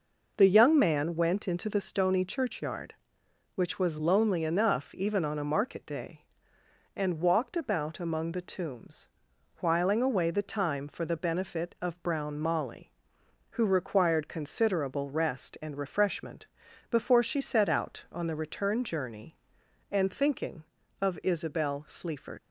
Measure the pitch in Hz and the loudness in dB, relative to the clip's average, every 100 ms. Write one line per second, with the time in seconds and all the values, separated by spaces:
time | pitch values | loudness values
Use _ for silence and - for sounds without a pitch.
0 | _ _ _ - 196 196 254 311 185 147 | _ _ _ 6 8 8 8 6 4 2
1 | 156 160 165 196 - 175 214 208 - - | 0 0 0 0 -2 -2 -2 -2 -2 -2
2 | 185 190 185 - 254 - 139 95 71 - | 2 0 -2 -2 -4 -4 -6 -6 -10 -18
3 | _ _ _ _ _ - 180 - 180 156 | _ _ _ _ _ -4 -4 0 -2 0
4 | 156 196 220 175 160 175 220 135 - - | 2 2 2 0 0 2 2 0 -4 -4
5 | 202 208 156 151 147 156 247 - - 143 | -2 0 -2 -2 0 0 -2 -8 -8 -8
6 | 123 - _ _ _ _ _ _ _ - | -8 -14 _ _ _ _ _ _ _ -4
7 | 190 160 175 190 269 339 262 180 151 - | -2 2 2 2 0 -4 -2 -2 -2 -4
8 | 170 160 165 175 175 - 165 123 - - | -4 -2 -2 -6 -8 -8 -6 -8 -14 -20
9 | - _ _ _ _ _ 170 170 180 220 | -20 _ _ _ _ _ 0 2 4 2
10 | 254 220 165 175 196 214 175 139 143 - | 2 2 2 0 -2 -2 0 0 -6 -6
11 | 156 165 175 170 190 160 175 - 180 - | -2 0 0 -2 -2 -4 -6 -4 -6 -4
12 | 175 160 151 147 160 165 131 - - _ | -2 -2 -2 -2 0 0 -2 -8 -18 _
13 | _ _ _ _ _ - 214 190 - 196 | _ _ _ _ _ 0 2 2 2 2
14 | 175 160 147 165 147 - 220 180 139 143 | 4 2 -2 -8 -6 0 0 0 -2 -4
15 | 139 147 160 131 - - 156 151 139 - | -2 0 -2 -2 -12 -10 -8 -6 -4 0
16 | 202 - 127 113 - _ - - _ 233 | 0 0 -10 -14 -20 _ -20 -20 _ 0
17 | - 240 233 277 - 226 190 131 95 - | 6 4 4 -2 0 0 2 0 -2 -12
18 | - 180 165 151 156 - 202 226 240 156 | -12 -4 -4 -2 -6 -2 -2 0 -2 -4
19 | 127 107 139 _ _ _ _ _ _ 202 | -4 -8 -14 _ _ _ _ _ _ 0
20 | 190 - 294 - 131 147 - _ _ _ | 0 2 0 0 -6 -8 -18 _ _ _
21 | 196 175 180 165 160 156 147 143 151 - | -2 0 -2 0 -2 -2 -2 -2 -8 -8
22 | 170 147 - 92 _ | -6 -8 -10 -14 _